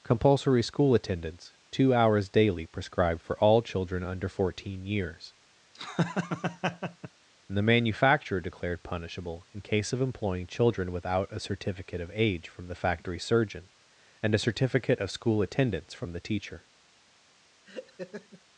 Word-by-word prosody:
Compulsory 130 Hz, 0 st, +4 dB
school 135 Hz, +2 st, +4 dB
attendance 90 Hz, -6 st, -4 dB, 0.2 s
two 135 Hz, -1 st, +4 dB
hours 110 Hz, -4 st, +5 dB
daily 100 Hz, -5 st, +3 dB
prescribed 85 Hz, 0 st, -1 dB
for -, -, -6 dB
all 110 Hz, +2 st, +7 dB
children 95 Hz, -5 st, -4 dB
under 95 Hz, +1 st, -5 dB
fourteen 95 Hz, +1 st, -4 dB
years, 95 Hz, -4 st, -5 dB, 2.1 s
and 95 Hz, -, -7 dB
the 100 Hz, -, +2 dB
manufacturer 115 Hz, -, +4 dB
declared 90 Hz, 0 st, -7 dB
punishable 85 Hz, 0 st, -9 dB
in 100 Hz, -, -12 dB
case 105 Hz, +4 st, -1 dB
of 130 Hz, -, -1 dB
employing 105 Hz, -8 st, -3 dB
children 95 Hz, -3 st, +1 dB
without 90 Hz, +3 st, -2 dB
a 110 Hz, -, -7 dB
certificate 95 Hz, -3 st, -6 dB
of 85 Hz, -, -11 dB
age 105 Hz, -6 st, 0 dB
from 90 Hz, -, -15 dB
the 90 Hz, 0 st, -10 dB
factory 90 Hz, -1 st, -3 dB
surgeon, 100 Hz, -6 st, 0 dB, 0.5 s
and 110 Hz, 0 st, +1 dB
a 105 Hz, -, +3 dB
certificate 130 Hz, -2 st, +1 dB
of 100 Hz, -1 st, -3 dB
school 110 Hz, 0 st, 0 dB
attendance 115 Hz, +1 st, -1 dB
from 85 Hz, -, -9 dB
the 85 Hz, -, -8 dB
teacher. 100 Hz, +2 st, -7 dB
100 Hz, 130 wpm, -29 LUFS, 90-110 Hz, 2.1 s, all